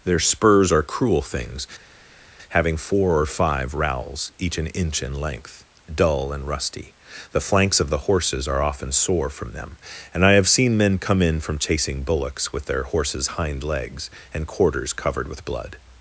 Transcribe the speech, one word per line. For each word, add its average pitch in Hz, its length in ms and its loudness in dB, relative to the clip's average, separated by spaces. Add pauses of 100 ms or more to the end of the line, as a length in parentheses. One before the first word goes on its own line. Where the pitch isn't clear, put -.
Their 90 160 2
spurs 98 520 6
are 80 100 6
cruel 92 400 0
things, 64 460 -8 (840)
having 80 280 2
four 90 420 2
or 76 60 4
five 71 480 0
rowels, 71 640 -4
each 87 200 -2
an 78 100 -4
inch 80 340 -2
in 67 120 -6
length, 69 520 -8 (280)
dull 73 380 2
and 69 160 -6
rusty. - 480 -8 (360)
The - 100 0
flanks 98 400 4
of 73 80 0
the 76 180 0
horses 87 400 0
are 69 160 0
often 73 280 -4
sore 80 360 0
from 60 240 -10
them, 60 260 -12 (360)
and 90 120 4
I 98 60 8
have 101 160 6
seen 120 300 4
men 101 220 4
come 95 220 2
in 80 200 2
from 78 160 -4
chasing 73 460 -2
bullocks 69 500 -4
with 67 100 -6
their 67 200 -4
horses' 73 520 -4
hind 73 260 -4
legs 69 480 -6 (220)
and 78 160 -4
quarters 65 460 -4
covered 64 340 -4
with - 180 -12
blood. 62 340 -8 (220)